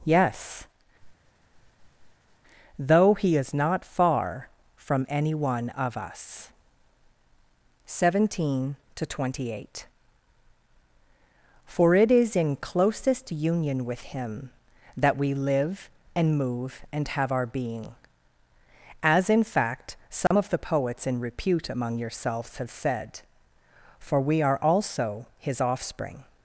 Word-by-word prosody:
Yes, 175 +3 +2 2.1
though 165 +8 +7
He 190 -5 +2
is 135 -1 -1
not 155 +6 +1
far 175 -4 +1 0.3
from 135 -2 -2
any 150 +2 0
one 125 -5 -2
of 125 -4 -3
us. - - -11 1.4
Seventeen 160 -8 +1 0.2
to 160 - -4
twenty 130 -4 -5
eight 105 -2 -10 1.8
For 175 0 +4
it 225 +5 +7
is 235 -4 +5
in 155 -5 +2
closest 220 - 0
union 155 -5 -1
with 120 0 -7
Him 125 0 -9 0.4
that 140 -1 +3
we 140 0 0
live 140 +7 -1 0.3
and 160 -3 +3
move 125 -1 -4
and 150 -2 -3
have 135 -2 -1
our 130 -1 0
being; 115 -3 -7 1.1
as 170 +5 +5
in 220 +1 +6
fact 220 - -2
some 180 +3 +2
of 205 -1 +2
the 175 - +1
poets 130 -6 -2
in 125 -2 -1
repute 160 - -2
among 115 -1 -3
yourselves 115 0 -6
have 125 -2 -7
said, - - -4 0.8
For 140 - 0
we 155 +3 +2
are 135 -1 +3
also 150 - 0
His 140 -5 -5
offspring.' 130 0 -4
145 Hz, 115 wpm, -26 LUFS, 130-175 Hz, 2.1 s, though